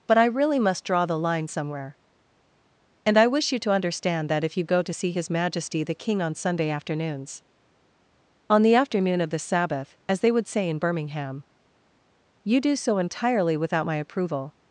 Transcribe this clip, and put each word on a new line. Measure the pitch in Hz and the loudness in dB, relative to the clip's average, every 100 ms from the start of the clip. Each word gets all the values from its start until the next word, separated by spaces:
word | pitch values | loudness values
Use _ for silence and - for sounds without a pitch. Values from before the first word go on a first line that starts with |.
| - | 4
But | 220 | 4
I | |
really | 233 240 302 277 | 4 2 2 4
must | 202 185 | 2 0
draw | - 180 | -2 0
the | 170 160 | 2 0
line | 170 165 156 | 0 -2 -4
somewhere, | - 147 143 135 - _ _ _ _ _ _ _ _ _ _ - | -6 -6 -8 -12 -14 _ _ _ _ _ _ _ _ _ _ 2
And | 214 | 6
I | 233 | 6
wish | 285 - | 2 0
you | 240 | -2
to | 220 | 0
understand | 196 180 - 180 165 151 | 0 0 -2 -2 -2 0
That | 156 | 0
if | 160 - | 0 -4
you | |
go | 165 180 | 0 0
to | 175 | 0
see | 170 180 | -4 -4
His | 175 165 | -4 -2
Majesty | 165 175 170 - 160 | -2 -2 -4 -4 -4
the | 156 | -4
King | 165 - 202 | -4 -2 -2
On | 165 | -2
Sunday | 156 185 175 156 | -2 -4 -2 -2
afternoons | 147 - 156 160 139 139 - _ _ _ _ _ _ _ _ _ _ _ | -2 -4 -4 -4 -6 -10 -16 _ _ _ _ _ _ _ _ _ _ _
(On | 214 | 4
the | 220 | 6
afternoon | 233 277 202 185 180 | 4 2 0 0 0
of | 165 | 0
the | 156 | -4
Sabbath, | - 180 175 143 139 _ - | -2 -2 0 -4 -8 _ -4
as | 190 | 2
they | 233 | 2
would | 233 208 | 2 -2
say | 220 180 | -4 -2
in | 156 | -2
Birmingham), | 170 175 147 151 139 135 - _ _ _ _ _ _ _ _ _ | -2 -2 -4 -6 -8 -10 -14 _ _ _ _ _ _ _ _ _
You | 202 254 | 0 2
do | 294 285 | 2 0
so | - 202 | 0 0
entirely | 175 - 240 240 170 156 | 0 -2 0 2 2 0
without | 160 165 | 0 0
my | 165 151 | 0 -4
approval. | 147 - 180 143 135 _ _ | -4 -4 -2 -4 -6 _ _